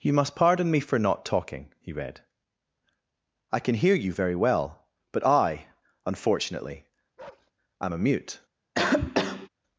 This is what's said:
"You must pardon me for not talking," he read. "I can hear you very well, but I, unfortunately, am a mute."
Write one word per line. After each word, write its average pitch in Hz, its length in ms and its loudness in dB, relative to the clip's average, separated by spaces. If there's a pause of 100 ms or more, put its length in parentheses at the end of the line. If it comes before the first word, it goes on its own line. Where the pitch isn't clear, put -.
"You 147 120 0
must 143 220 0
pardon 175 360 4
me 156 80 4
for 135 180 0
not 104 280 0
talking," 73 540 -4
he - 140 -12
read. 67 280 -8 (1300)
"I 113 80 0
can 120 160 0
hear 170 180 4
you 104 180 0
very 90 240 0
well, 87 520 0 (240)
but - 120 -2
I, 101 440 2 (400)
unfortunately, 92 800 -2 (920)
am 90 140 -4
a 82 60 -4
mute." 110 420 -2 (1400)